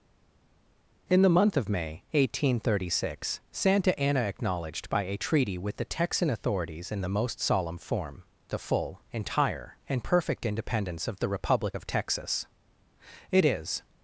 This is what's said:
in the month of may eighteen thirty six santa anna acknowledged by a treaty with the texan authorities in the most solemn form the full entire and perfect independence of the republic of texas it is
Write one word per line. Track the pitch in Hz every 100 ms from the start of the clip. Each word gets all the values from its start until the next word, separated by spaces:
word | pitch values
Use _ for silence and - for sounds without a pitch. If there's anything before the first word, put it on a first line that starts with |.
| _ _ _ _ _ _ _ _ _ _ _
in | 185
the | 190
month | 170 208 -
of | 95
may | 95 80 78 _
eighteen | 151 135 - 139 120
thirty | 117 101 90 - 85
six | 76 - - _
santa | - 190 196 185 -
anna | 139 139
acknowledged | 107 - 107 90 80 78 -
by | 104
a | 92 101
treaty | - - 104 90
with | 98 -
the | 117
texan | - 170 - 160
authorities | 120 127 98 82 80 87
in | 101
the | 92
most | 101 120 -
solemn | - 107 85 85
form | - 110 76 71 - _ _
the | 107
full | - 120 73 90 _
entire | 117 104 - 135 73 60 - -
and | 131
perfect | - 175 - 131
independence | 110 107 - 110 92 85 -
of | 98
the | 107
republic | 95 - 123 104
of | 92
texas | - 113 - - - - - _ _ _ _ _ - - -
it | 113
is | 147 92 78 - _ _